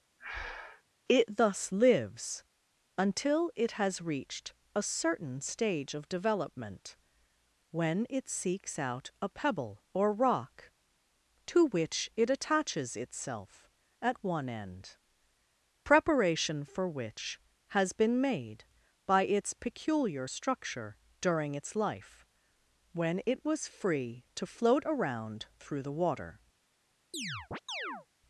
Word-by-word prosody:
It 230 Hz, -4 st, +6 dB
thus 205 Hz, -4 st, +3 dB
lives 190 Hz, -, +4 dB, 0.5 s
until 285 Hz, -, +2 dB
it 230 Hz, 0 st, 0 dB
has 195 Hz, -4 st, 0 dB
reached 155 Hz, -6 st, -6 dB, 0.2 s
a 205 Hz, -, +3 dB
certain 175 Hz, -, -1 dB
stage 160 Hz, -, -1 dB
of 150 Hz, 0 st, -8 dB
development, 175 Hz, -, -3 dB, 0.7 s
when 170 Hz, +7 st, +1 dB
it 265 Hz, -1 st, -3 dB
seeks 185 Hz, -2 st, -3 dB
out 130 Hz, -2 st, -4 dB
a 200 Hz, -, -2 dB
pebble 140 Hz, -, -3 dB
or 205 Hz, +3 st, +4 dB
rock, 250 Hz, +3 st, +1 dB, 0.7 s
to 345 Hz, -2 st, +7 dB
which 165 Hz, -, 0 dB
it 230 Hz, +3 st, +4 dB
attaches 310 Hz, +2 st, +1 dB
itself -, -, -8 dB, 0.3 s
at 245 Hz, -1 st, 0 dB
one 165 Hz, -9 st, -2 dB
end 95 Hz, -5 st, -11 dB, 0.9 s
preparation 190 Hz, -, +5 dB
for 185 Hz, +5 st, -3 dB
which 125 Hz, -9 st, -6 dB, 0.3 s
has 190 Hz, -2 st, +3 dB
been 225 Hz, +3 st, +4 dB
made 165 Hz, -, -1 dB, 0.4 s
by 190 Hz, 0 st, +6 dB
its 200 Hz, -1 st, +1 dB
peculiar 240 Hz, -, -1 dB
structure 130 Hz, -, -4 dB, 0.2 s
during 155 Hz, -6 st, +1 dB
its 145 Hz, -, -8 dB
life 215 Hz, -1 st, -3 dB, 0.7 s
when 170 Hz, +1 st, 0 dB
it 255 Hz, +5 st, 0 dB
was 310 Hz, -1 st, 0 dB
free 125 Hz, -, -2 dB
to 195 Hz, -, -4 dB
float 240 Hz, -, +4 dB
around 120 Hz, -, -2 dB
through 145 Hz, -3 st, -6 dB
the 140 Hz, +2 st, -6 dB
water. 140 Hz, -, -1 dB
185 Hz, 110 wpm, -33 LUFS, 140-235 Hz, 0.9 s, to